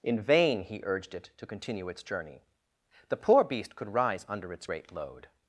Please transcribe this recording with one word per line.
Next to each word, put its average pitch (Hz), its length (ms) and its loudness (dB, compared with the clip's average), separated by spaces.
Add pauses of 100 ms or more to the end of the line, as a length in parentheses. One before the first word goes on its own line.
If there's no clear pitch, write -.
In 117 160 0
vain 131 440 4
he 104 200 -8
urged 95 300 -2
it 90 240 -10
to - 80 -12
continue 101 440 -6
its 87 140 -12
journey. 78 400 -8 (680)
The 135 80 0
poor 254 260 8
beast - 320 -4
could 104 180 -8
rise 113 360 0
under 92 240 -6
its - 140 -12
great 80 280 -6
load. 67 380 -10 (200)